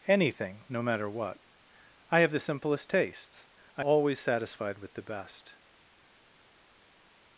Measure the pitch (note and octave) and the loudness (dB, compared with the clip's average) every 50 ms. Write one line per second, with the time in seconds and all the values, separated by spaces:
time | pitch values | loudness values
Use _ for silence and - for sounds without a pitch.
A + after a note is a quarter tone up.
0 | - - G3 G3+ F3 B2+ - - G#2+ F#2 F#2+ G#2+ - - B2+ A#2 A#2+ A#2+ A2+ G#2 | 4 4 4 6 6 2 2 -2 -8 -8 -8 -14 -12 -6 -6 -2 0 0 0 0
1 | G#2+ G#2 G#2 A#2 A2 F#2 - - - - - - - - - - - - - - | -2 -4 -4 -4 -6 -6 -8 -12 -18 -20 -20 -20 -20 -20 -20 -20 -20 -20 -20 -20
2 | - - E3 E3+ E3+ D#3 D3+ C#3+ - - D3 C3+ - D3+ D3 C#3 - - - F#3+ | -4 2 4 4 4 4 2 0 0 0 -2 -2 0 0 0 0 0 0 0 0
3 | C#3+ F2+ F2+ - - - - - - - - - - - - - C#3+ C#3+ D3+ D3+ | 0 0 -4 -10 -12 -12 -12 -16 -16 -20 -20 -20 -20 -16 -8 -4 2 4 4 6
4 | D3 D3 C3+ - - C#3 A#2+ A#2 A2+ - - - G#2+ G2+ G2 F#2+ G2+ - - A2+ | 4 2 0 0 0 0 0 0 -2 -4 -6 -4 -6 -6 -6 -8 -12 -14 -14 -14
5 | F#2 - G#2+ G2+ F#2 - - - - - - - - - - - - - - _ | -10 -10 -10 -10 -10 -12 -14 -14 -14 -16 -18 -18 -20 -20 -20 -20 -20 -20 -20 _
6 | - - - - - - - - - - - - - - - - - - - - | -20 -20 -20 -20 -20 -20 -20 -20 -20 -20 -20 -20 -20 -20 -20 -20 -20 -20 -20 -20
7 | - - - - - - - | -20 -20 -20 -20 -20 -20 -20